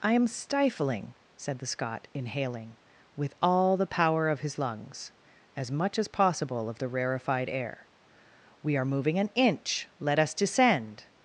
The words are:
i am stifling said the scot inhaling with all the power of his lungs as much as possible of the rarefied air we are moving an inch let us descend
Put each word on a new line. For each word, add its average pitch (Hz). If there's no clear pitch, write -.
i 214
am 240
stifling 143
said 131
the 131
scot -
inhaling 120
with 143
all 185
the 190
power 160
of 147
his 147
lungs 120
as 123
much 165
as 208
possible 131
of 113
the 131
rarefied 127
air -
we 151
are 131
moving 139
an 202
inch -
let 147
us 156
descend 165